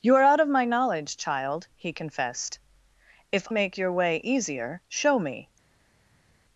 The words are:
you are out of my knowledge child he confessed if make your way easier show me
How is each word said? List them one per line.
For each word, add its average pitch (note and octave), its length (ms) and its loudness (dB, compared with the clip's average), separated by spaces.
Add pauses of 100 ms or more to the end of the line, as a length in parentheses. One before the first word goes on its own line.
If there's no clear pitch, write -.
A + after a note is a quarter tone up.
you B3 120 6
are C4+ 80 6
out C#4+ 160 6
of D#4 80 4
my C4+ 180 2
knowledge A#3 500 -2
child C#3+ 600 -4
he E3+ 180 -8
confessed C#3+ 640 -6 (760)
if G3 220 -2
make G3+ 240 -2
your F#3 160 -2
way F3 320 0
easier E3+ 640 -4
show C#4+ 300 0
me C#3+ 320 -8 (1040)